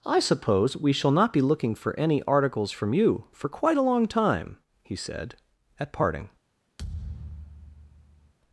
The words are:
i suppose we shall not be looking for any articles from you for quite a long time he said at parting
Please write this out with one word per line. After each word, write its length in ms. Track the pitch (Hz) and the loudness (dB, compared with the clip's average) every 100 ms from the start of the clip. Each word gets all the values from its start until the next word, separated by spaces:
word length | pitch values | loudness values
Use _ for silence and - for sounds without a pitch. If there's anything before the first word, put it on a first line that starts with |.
i 140 | - 339 | 2 0
suppose 560 | - 165 - 98 120 | 2 0 4 4 2
we 180 | - 143 | 2 0
shall 180 | 135 147 | 2 2
not 240 | 147 226 | 2 2
be 80 | 151 | 2
looking 340 | 131 151 120 107 | 2 0 0 -2
for 220 | 110 - | -6 -2
any 220 | 156 147 | 0 0
articles 500 | - 139 135 117 101 | 2 2 2 -2 -4
from 220 | - 104 | -2 -2
you 320 | 147 214 92 - | 2 2 0 -6
for 160 | - 143 | -10 -8
quite 280 | - 320 294 | -2 0 2
a 40 | |
long 260 | 262 247 226 | 2 2 2
time 500 | 226 208 95 - - _ _ | 2 2 0 -4 -16 _ _
he 140 | _ 95 | _ -8
said 400 | - - - - _ _ _ _ | -8 -8 -10 -12 _ _ _ _
at 140 | 143 | -10
parting 380 | - 92 73 - _ _ _ _ - - - - - - - - - - - - - - _ _ _ _ | -2 -2 -2 -10 _ _ _ _ -14 -10 -8 -10 -12 -14 -16 -18 -20 -20 -20 -20 -20 -20 _ _ _ _